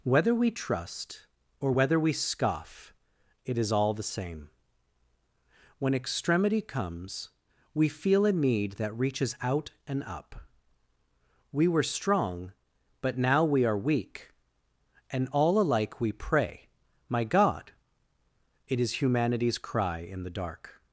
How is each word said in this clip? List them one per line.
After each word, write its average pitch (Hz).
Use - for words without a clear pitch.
Whether 160
we 240
trust -
or 139
whether 151
we 156
scoff, -
it 123
is 110
all 104
the 104
same. 82
When 135
extremity 180
comes, 92
we 151
feel 196
a 208
need 120
that 107
reaches 131
out 139
and 139
up. -
We 151
were 165
strong, 92
but 127
now 131
we 143
are 110
weak, 123
and 131
all 160
alike 123
we 110
pray: -
My 117
God! 160
It 127
is 120
humanity's 120
cry 92
in 92
the 90
dark. 85